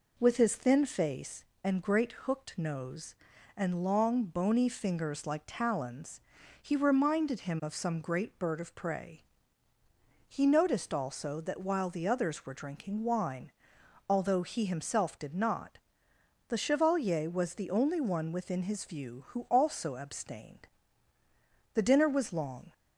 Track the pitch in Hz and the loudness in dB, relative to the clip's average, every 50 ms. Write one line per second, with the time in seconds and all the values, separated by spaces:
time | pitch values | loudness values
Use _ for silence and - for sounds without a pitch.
0 | _ _ _ _ 240 240 240 - 233 214 - - - 247 269 285 294 - - - | _ _ _ _ 4 4 6 6 4 4 4 0 4 4 6 6 4 2 0 0
1 | 170 147 131 143 143 - - - - _ _ _ - 196 196 185 - - 196 214 | 0 0 -2 -6 -10 -12 -14 -16 -18 _ _ _ -2 -2 -2 0 0 2 2 2
2 | 240 233 - - - - 269 269 _ - - - 160 156 147 135 127 127 143 160 | 2 0 -6 -8 -4 -4 -4 -4 _ -10 -6 -4 -4 -2 -4 -4 -6 -8 -10 -12
3 | - - - _ - - - - - - - - 202 180 175 175 180 190 196 214 | -14 -16 -18 _ -20 -20 -20 -20 -20 -20 -6 -4 -2 -2 0 0 0 2 2 2
4 | 220 233 240 254 226 170 - 180 185 208 226 240 247 247 - - - 196 175 160 | 2 2 2 0 -2 -2 -2 0 2 2 4 4 2 2 0 -2 -2 -2 -2 -2
5 | 165 151 143 - - 156 151 151 _ - - - 240 233 220 165 131 120 120 131 | -2 -4 -4 -6 -6 -6 -6 -6 _ -12 -6 -4 -2 -2 0 -2 -4 -6 -8 -12
6 | 160 - - - _ _ _ - - - - - _ - 294 269 285 285 277 269 | -14 -14 -16 -18 _ _ _ -20 -20 -20 -20 -20 _ -2 0 2 4 4 6 6
7 | 277 294 311 320 311 285 262 185 - 185 165 160 156 151 - - - 180 165 165 | 4 4 4 2 2 0 -2 -4 -2 -2 -2 -2 -4 -6 -6 -4 -2 -2 -2 -2
8 | 151 - 170 175 214 - _ _ 185 165 160 151 170 - _ - - 170 151 131 | -2 -2 -2 -2 -2 -4 _ _ -2 -2 -2 -4 -6 -12 _ -6 -6 -4 -4 -4
9 | - - 165 - _ _ _ _ _ _ _ _ _ _ _ _ _ _ _ _ | -8 -12 -18 -20 _ _ _ _ _ _ _ _ _ _ _ _ _ _ _ _
10 | _ _ _ _ _ _ - - 277 277 285 302 359 359 285 180 - - - 143 | _ _ _ _ _ _ -2 2 4 6 8 6 6 4 2 -2 -2 -2 -2 -2
11 | 135 135 - - - 147 143 160 160 185 170 - 190 190 196 190 190 180 170 170 | -2 -4 -6 -6 -6 -6 -6 -4 -4 -6 -6 -4 -4 -2 0 0 -2 -2 -4 -2
12 | 165 190 247 254 202 165 - - - - 135 - - 139 143 - - 190 202 214 | 0 0 0 2 0 -2 -4 -6 -10 -12 -12 -10 -10 -10 -10 -10 -8 -6 -6 -4
13 | 220 233 233 226 185 143 131 127 135 143 _ _ _ _ _ _ - - _ - | -2 0 0 0 0 -2 -4 -8 -12 -16 _ _ _ _ _ _ -20 -20 _ -18
14 | _ - 196 196 180 196 190 185 180 - - 240 214 180 180 160 - - - 226 | _ 2 2 2 4 2 2 0 0 -2 -2 -2 -2 0 -2 -4 -4 0 0 0
15 | 185 156 - _ - 139 151 185 214 233 180 - - - _ - _ _ _ _ | 0 0 -4 _ -10 -6 -4 -2 0 0 0 -2 -6 -14 _ -20 _ _ _ _
16 | _ _ _ _ _ _ _ _ _ _ 240 214 - - 294 269 320 320 349 349 | _ _ _ _ _ _ _ _ _ _ -4 -4 0 0 2 4 4 4 4 2
17 | 254 196 170 156 156 165 175 180 175 165 - - 202 - - 214 269 302 359 339 | 2 0 0 0 0 -2 0 -2 -2 -2 -2 -8 -6 0 2 2 2 2 2 0
18 | 277 202 180 160 160 160 165 180 - - 180 180 175 190 208 196 - - 180 147 | 0 0 0 -2 -2 -2 -4 -6 -4 -4 -4 -4 -2 -4 -4 -6 -6 -10 -8 -8
19 | 135 120 120 131 135 - - 240 - _ 233 254 294 302 - - - 156 127 127 | -8 -8 -10 -14 -16 -8 -8 -8 -2 _ 4 4 4 4 -2 -6 -6 -6 -6 -6
20 | 143 143 - - - - 123 107 113 - - - - _ _ _ _ _ _ _ | -10 -10 -12 -12 -10 -10 -10 -12 -12 -16 -20 -20 -20 _ _ _ _ _ _ _
21 | _ _ _ _ _ _ _ _ _ _ _ _ _ _ _ 226 190 214 262 285 | _ _ _ _ _ _ _ _ _ _ _ _ _ _ _ 0 4 6 6 6
22 | 311 302 262 285 254 - 180 165 147 135 127 123 - - _ _ _ _ _ | 6 4 4 0 -2 -2 -4 -6 -6 -6 -10 -14 -16 -20 _ _ _ _ _